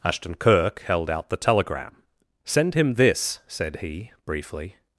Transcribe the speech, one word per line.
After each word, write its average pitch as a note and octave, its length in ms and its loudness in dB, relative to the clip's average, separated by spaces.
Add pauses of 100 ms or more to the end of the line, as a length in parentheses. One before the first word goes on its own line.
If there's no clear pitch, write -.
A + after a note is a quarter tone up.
Ashton F2 320 -4
Kirk G2 520 4
held E2 240 -2
out D#2+ 180 -6
the F#2 80 -4
telegram. F#2 640 -2 (440)
"Send E3 280 0
him D3+ 200 2
this," - 520 2
said D#2+ 360 -8
he, F2 300 -10 (120)
briefly. D2+ 520 -8 (220)